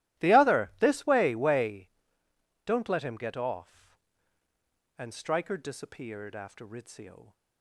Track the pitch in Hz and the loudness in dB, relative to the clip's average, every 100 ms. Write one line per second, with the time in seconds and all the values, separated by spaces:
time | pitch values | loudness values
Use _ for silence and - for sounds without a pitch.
0 | _ _ 165 233 277 143 101 - 262 285 | _ _ 6 8 8 4 0 2 2 2
1 | - 262 165 113 147 139 113 101 90 _ | 2 2 2 0 2 2 0 -6 -20 _
2 | _ _ _ _ _ _ - 240 220 175 | _ _ _ _ _ _ -4 -4 -2 -4
3 | 139 110 113 123 123 92 87 _ _ _ | -4 -8 -8 -6 -6 -8 -12 _ _ _
4 | _ _ _ _ _ _ _ _ _ - | _ _ _ _ _ _ _ _ _ -14
5 | 120 - - 160 170 190 143 127 - - | -14 -12 -4 -4 -4 -8 -8 -12 -16 -12
6 | 123 104 104 107 98 - 110 117 113 - | -12 -10 -12 -12 -14 -18 -16 -16 -16 -20
7 | 101 - 107 _ _ _ | -20 -20 -20 _ _ _